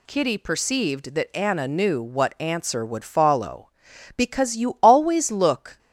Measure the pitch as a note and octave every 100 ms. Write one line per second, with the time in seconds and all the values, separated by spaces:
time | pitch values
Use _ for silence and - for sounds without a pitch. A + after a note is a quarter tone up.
0 | - C#4+ C4 G#3 - D#3 - C4 F3 C3+
1 | C3+ D3+ - D#3 G3+ F3+ C3 D#3 G3+ C3+
2 | A#2 B2+ C3 - D#3+ E3+ - A#2+ A2+ A2+
3 | - - D3+ C#3 F#2 B1 - _ _ -
4 | - - B3 - B3+ A3+ A#3+ - A3 C4+
5 | D#4+ E4+ C#4+ G#3 F3 B2+ - - _